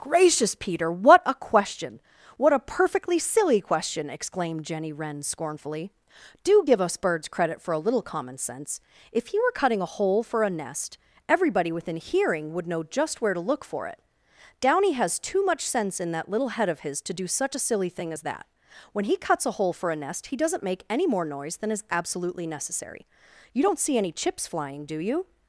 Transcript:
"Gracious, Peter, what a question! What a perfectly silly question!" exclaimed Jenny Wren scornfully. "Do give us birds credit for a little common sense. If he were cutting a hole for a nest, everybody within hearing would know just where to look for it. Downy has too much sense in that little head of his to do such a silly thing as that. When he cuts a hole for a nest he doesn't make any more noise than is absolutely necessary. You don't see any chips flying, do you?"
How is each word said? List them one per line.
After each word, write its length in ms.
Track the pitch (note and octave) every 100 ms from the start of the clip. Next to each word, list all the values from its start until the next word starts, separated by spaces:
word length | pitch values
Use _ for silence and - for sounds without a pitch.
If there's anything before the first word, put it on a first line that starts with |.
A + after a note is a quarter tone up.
"Gracious, 540 | C4+ E4+ F4+ - G#3
Peter, 360 | - - E3 E3
what 300 | F3 A3+ D4+ -
a 80 |
question! 640 | C4+ - A3 G3+ - C#3+ G#2+ _ _ - -
What 160 | C#4+
a 60 | C#4
perfectly 600 | - - F#4 - - F4
silly 420 | - - F#4+ A3
question!" 480 | - E3 - - D3
exclaimed 560 | - - F#3 E3+ D#3+
Jenny 260 | D3+ D#3+ D#3
Wren 300 | D3 D3+ D3
scornfully. 720 | C#3+ - D#3+ D3+ D3+ D#3 F#3 _ _ - - _
"Do 200 | - G#4
give 180 | D4 A3
us 140 | F3
birds 320 | - F#3 E3 -
credit 340 | - E3 C3
for 120 | -
a 80 | D#3+
little 200 | F3+ B3
common 360 | - D#3+ B2+ C3
sense. 420 | - B2+ D3+ - _ - -
If 160 | A#3 -
he 140 | G#4
were 100 | B4
cutting 300 | B4 C4 G#3+
a 120 | F3
hole 300 | - G3 G3+
for 220 | A3+ A#3
a 60 | G#3
nest, 480 | E3 C3 C#3+ - - _ _ -
everybody 460 | E4+ F4 F#3 E3+
within 240 | E3 F3 E3
hearing 560 | - F4+ G4+ E3 D3+
would 160 | E3 E3+
know 160 | E3
just 360 | D#3+ B3+ D#4 -
where 120 | G#3+
to 80 | F3
look 240 | F3+ D4
for 240 | - D3 F2
it. 100 | - _ _ _ _ - _
Downy 320 | B3+ E4+ G4+
has 260 | C4 G3 -
too 260 | - F#4+
much 220 | G4 D#4+ -
sense 320 | B3 G3+ -
in 140 | F3
that 160 | E3 -
little 200 | G#3+ C4+
head 180 | G3+ G3
of 100 | D3+
his 220 | D3 C#3+
to 120 | -
do 140 | F3 F#3
such 300 | - C4
a 40 | -
silly 300 | - A3 F3+
thing 240 | - E3+
as 120 | D#3
that. 240 | D#3 - - _ _ - -
When 140 | G#3
he 100 | G#3
cuts 300 | F#4+ - F4+
a 80 | C4+
hole 200 | - F#3
for 180 | E3 F3
a 60 | D#3
nest 300 | C#3 F3 -
he 100 | B3
doesn't 280 | D#4+ F4+
make 180 | F#3 F#3 -
any 180 | B3 F#4
more 180 | G3
noise 340 | D#3+ C#3 D3 -
than 120 | G#3+
is 140 | G#3+ -
absolutely 580 | F3 E3+ F#3 F3 F3+ E3
necessary. 600 | D#3 - - - - - _ - - -
You 100 | A#3
don't 160 | F#4+ E4+
see 180 | - B3
any 140 | F#3+
chips 340 | - A3+ -
flying, 420 | - E3+ C#3+ C#3+ D3
do 120 | D#3
you?" 280 | F#3 D#4 F#4+ _